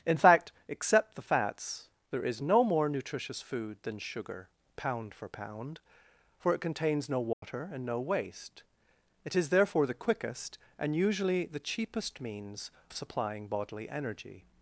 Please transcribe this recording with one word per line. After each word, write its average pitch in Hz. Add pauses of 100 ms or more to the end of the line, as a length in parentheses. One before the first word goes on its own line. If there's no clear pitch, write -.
In 165
fact, 170 (160)
except -
the 135
fats - (240)
there 131
is 117
no 196
more 156
nutritious 135
food 110
than 107
sugar, 95 (260)
pound 117
for -
pound, 110 (580)
for 175
it 170
contains 156
no 135
water 123
and 131
no 120
waste. 131 (600)
It -
is 170
therefore 180
the 123
quickest - (220)
and 151
usually 185
the 147
cheapest -
means 104 (220)
supplying 107
bodily 104
energy. 107 (160)